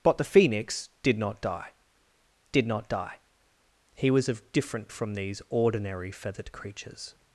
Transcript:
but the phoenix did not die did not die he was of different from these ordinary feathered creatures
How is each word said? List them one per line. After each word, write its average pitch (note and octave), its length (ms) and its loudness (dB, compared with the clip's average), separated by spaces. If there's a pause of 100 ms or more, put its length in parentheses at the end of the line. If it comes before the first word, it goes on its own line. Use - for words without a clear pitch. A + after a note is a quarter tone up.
but E3 140 6
the D3+ 60 -2
phoenix A#2+ 640 4 (140)
did A#2+ 140 4
not G#2 240 -2
die F2+ 320 -6 (800)
did B2+ 140 4
not A2 220 -4
die F#2 300 -6 (760)
he C3+ 160 2
was C3 180 4
of A2+ 240 -8
different A#2 360 -2
from G#2+ 280 -6
these G2 340 -6
ordinary G2+ 640 0
feathered - 440 -10
creatures - 640 -14 (200)